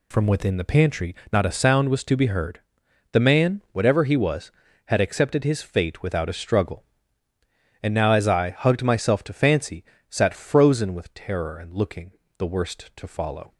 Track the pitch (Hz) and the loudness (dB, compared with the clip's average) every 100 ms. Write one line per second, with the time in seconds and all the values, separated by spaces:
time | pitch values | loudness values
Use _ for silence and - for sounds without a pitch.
0 | _ 110 104 101 101 92 85 147 156 - | _ 0 2 0 0 -4 0 2 2 0
1 | 87 - - 107 92 - 131 135 139 131 | -8 -10 -2 0 0 2 2 4 2 -2
2 | - 131 131 95 73 - _ _ _ _ | -2 0 0 0 -6 -10 _ _ _ _
3 | _ 117 123 151 170 202 _ 95 110 147 | _ 2 4 4 2 -2 _ 0 2 2
4 | 139 143 90 80 - _ _ _ - 104 | 2 0 0 -4 -10 _ _ _ -2 0
5 | 98 - 139 151 143 156 - 120 107 - | 0 0 -2 0 -2 -6 -2 -2 -2 -6
6 | 92 85 82 90 - 110 87 - _ _ | -6 -4 -4 -8 0 0 0 -8 _ _
7 | _ _ _ _ _ _ _ _ 110 110 | _ _ _ _ _ _ _ _ -2 2
8 | 110 107 104 90 90 - 127 123 123 113 | 4 4 2 0 -2 0 0 2 0 0
9 | - 107 - - 139 151 - 85 _ _ | 0 0 -2 0 2 2 -2 -14 _ _
10 | _ - 95 - - 147 147 123 101 87 | _ -2 -2 -2 0 4 6 4 -2 -6
11 | - - - 92 80 80 85 92 101 - | -12 -16 -8 -6 -8 -10 -12 -6 -6 -6
12 | 87 _ _ _ 90 92 85 - - - | -18 _ _ _ -6 -4 -6 -10 -20 -18
13 | 92 - 78 78 - | -14 -10 -8 -10 -14